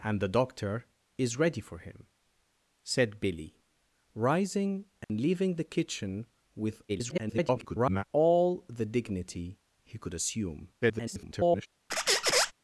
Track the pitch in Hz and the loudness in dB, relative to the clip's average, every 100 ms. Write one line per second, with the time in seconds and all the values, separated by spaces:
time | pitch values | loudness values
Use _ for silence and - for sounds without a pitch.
0 | 110 104 101 113 127 - 101 113 - _ | 0 0 2 2 0 -2 -4 -4 -8 _
1 | _ - 127 120 165 113 - 87 101 - | _ -2 -2 2 0 0 -10 -14 -14 -18
2 | - _ _ _ _ _ _ _ - - | -20 _ _ _ _ _ _ _ -2 2
3 | 120 101 101 82 80 _ _ _ _ _ | 2 2 -2 -2 -10 _ _ _ _ _
4 | _ 110 120 165 196 202 196 196 196 _ | _ 0 2 4 2 0 0 -2 -8 _
5 | - 107 147 180 190 165 - - 160 - | -6 0 2 2 0 0 -2 -2 -2 -4
6 | 101 95 117 _ _ - 110 107 - 98 | -4 -4 -8 _ _ -2 -2 -2 -4 -4
7 | 117 - 110 - 151 127 - 110 110 98 | -2 -4 -2 0 2 0 -2 0 2 0
8 | 98 143 165 175 180 180 - 113 107 120 | 0 2 6 6 4 0 -6 -6 -2 -2
9 | 117 92 90 - 87 98 _ _ _ 110 | -2 -4 -4 -8 -8 -12 _ _ _ -10
10 | - 85 - 113 95 76 87 _ 117 110 | -8 -4 -4 -2 -4 -6 -14 _ 0 2
11 | 117 95 - - 175 170 - _ _ - | -6 -8 -8 2 4 4 0 _ _ -4
12 | - 415 - 494 - _ | 2 2 2 2 2 _